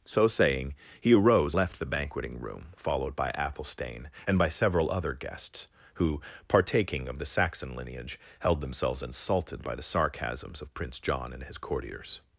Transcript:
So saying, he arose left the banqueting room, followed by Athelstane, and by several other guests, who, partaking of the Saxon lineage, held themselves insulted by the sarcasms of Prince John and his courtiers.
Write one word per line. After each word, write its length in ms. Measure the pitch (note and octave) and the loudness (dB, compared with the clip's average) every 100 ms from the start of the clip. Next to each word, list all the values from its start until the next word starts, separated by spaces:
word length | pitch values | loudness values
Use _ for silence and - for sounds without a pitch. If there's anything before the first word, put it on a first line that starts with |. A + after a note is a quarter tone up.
So 240 | - - A2+ | 0 4 6
saying, 480 | - E2 C2+ C2+ C#2+ - - | 6 4 2 -4 -10 -18 -2
he 140 | A#2 | 6
arose 420 | A2+ G#2+ A2 D2 | 8 8 6 4
left 240 | F2+ F2+ - | 2 0 -2
the 80 | C2+ | -4
banqueting 540 | D2 C#2 C2 A#1+ A#1+ | -4 -4 -6 -8 -10
room, 280 | A1+ G1+ D#2 - | -10 -12 -16 -8
followed 380 | - C#2 C#2 | -2 -2 -2
by 160 | C#2 C2 | -2 -4
Athelstane, 760 | - C#2+ C#2 - - B1+ A#1 C2 - - | -2 -6 -4 -6 -6 -8 -10 -14 -8 0
and 120 | F#2+ | 2
by 100 | E2 | 4
several 420 | - G#2+ F2 D#2+ | 4 4 4 2
other 240 | F#2 E2 | 0 -4
guests, 540 | C2 - - - - - _ - | -6 -10 -8 -8 -8 -10 _ -20
who, 260 | - E2+ C#2+ - - - | -2 0 0 -8 -20 2
partaking 600 | G2+ F2+ - F#2 C2+ B1+ | 2 4 0 0 -4 -6
of 100 | - | -2
the 80 | - | 0
Saxon 480 | - E2+ - C2 | 2 2 0 -4
lineage, 460 | B1 B1 B1+ A#1+ - - - | -8 -10 -10 -12 -14 -18 -2
held 200 | F2+ D#2+ | 0 2
themselves 420 | C#2 C2 B1+ C2+ | 0 0 0 -2
insulted 640 | B1+ - - F#2+ - A1+ | -2 0 2 0 -2 -8
by 120 | A#1 | -8
the 80 | B1 | -4
sarcasms 800 | - F2 D2 - A#1 A#1+ G1+ - | 0 2 0 -2 -6 -6 -8 -10
of 120 | - | -10
Prince 260 | - B1 - | -8 -8 -4
John 340 | - C2+ B1 | -2 -2 -4
and 100 | B1 | -10
his 140 | B1+ - | -12 -12
courtiers. 640 | - C2+ A#1 G1+ - - _ | -6 -6 -6 -12 -10 -10 _